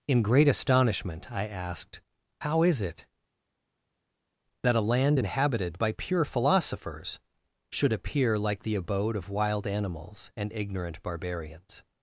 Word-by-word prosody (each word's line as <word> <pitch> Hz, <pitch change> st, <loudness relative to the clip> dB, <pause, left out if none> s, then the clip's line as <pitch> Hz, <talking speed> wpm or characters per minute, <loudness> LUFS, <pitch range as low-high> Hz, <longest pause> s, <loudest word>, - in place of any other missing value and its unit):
In 125 Hz, -5 st, +4 dB
great 130 Hz, +8 st, +6 dB
astonishment 120 Hz, -, +3 dB
I 100 Hz, +2 st, -3 dB
asked, 90 Hz, -4 st, -7 dB, 0.4 s
"How 160 Hz, +2 st, +2 dB
is 170 Hz, -9 st, +4 dB
it, 85 Hz, -6 st, -6 dB, 1.6 s
that 120 Hz, -2 st, +4 dB
a -, -, +3 dB
land 130 Hz, +6 st, +3 dB
inhabited 115 Hz, -, 0 dB
by 110 Hz, +1 st, 0 dB
pure 175 Hz, +3 st, 0 dB
philosophers, 145 Hz, +8 st, 0 dB, 0.5 s
should 140 Hz, -5 st, +3 dB
appear 115 Hz, 0 st, 0 dB
like 105 Hz, -1 st, -2 dB
the 110 Hz, -1 st, -2 dB
abode 100 Hz, +3 st, -1 dB
of 100 Hz, -2 st, -6 dB
wild 105 Hz, +1 st, -1 dB
animals 100 Hz, -2 st, -5 dB
and 105 Hz, -1 st, -4 dB
ignorant 95 Hz, -6 st, -5 dB
barbarians?" 85 Hz, 0 st, -7 dB
105 Hz, 130 wpm, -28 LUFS, 95-125 Hz, 1.6 s, great